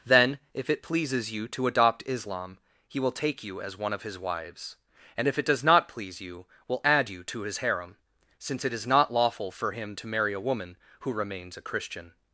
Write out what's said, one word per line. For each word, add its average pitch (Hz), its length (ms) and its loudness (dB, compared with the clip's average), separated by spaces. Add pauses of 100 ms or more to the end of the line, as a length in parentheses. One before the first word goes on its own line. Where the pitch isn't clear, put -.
Then, 127 340 6 (140)
if 131 160 -4
it 151 120 2
pleases 131 500 -2
you 110 180 -6
to 127 180 0
adopt 117 380 4
Islam, 95 520 -6 (300)
he 139 120 -4
will 131 120 2
take 151 320 -2
you 95 180 -6
as 98 160 -8
one 104 160 0
of 98 80 -6
his 98 160 -8
wives, 85 580 -6 (400)
and 123 120 2
if 135 100 2
it 139 80 -2
does 135 160 4
not 165 260 6
please 95 320 -10
you, 90 260 -12 (220)
will 127 160 -2
add 143 260 4
you 90 140 -12
to 113 180 -6
his 101 160 -6
harem, 92 400 -4 (400)
since 135 260 -6
it 120 100 -2
is 107 120 -8
not 135 260 4
lawful 117 400 0
for 107 200 -4
him 104 240 -8
to - 120 -12
marry 110 240 0
a 98 80 -4
woman 101 360 -4 (240)
who 135 120 -4
remains 98 460 -6
a - 40 -16
Christian. 87 520 -8 (200)